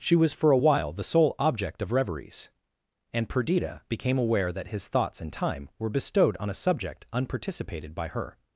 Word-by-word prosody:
She 170 - +5
was 160 -3 +5
for 155 - +3
a 135 - +7
while 145 +3 +4
the - - -5
sole 165 -3 +5
object 110 - 0
of - - -4
reveries; 110 - -2 0.6
and 115 -1 0
Perdita 165 +8 -1
became 130 +3 0
aware 110 -7 +1
that 95 0 -7
his 105 -3 -3
thoughts - - -1
and 80 - -8
time 70 0 -4
were 110 0 -2
bestowed 140 - +3
on 105 -1 -4
a - - -5
subject 130 - -1
unparticipated 120 -10 -3
by - - -5
her. - - -7
120 Hz, 190 wpm, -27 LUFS, 100-150 Hz, 0.6 s, a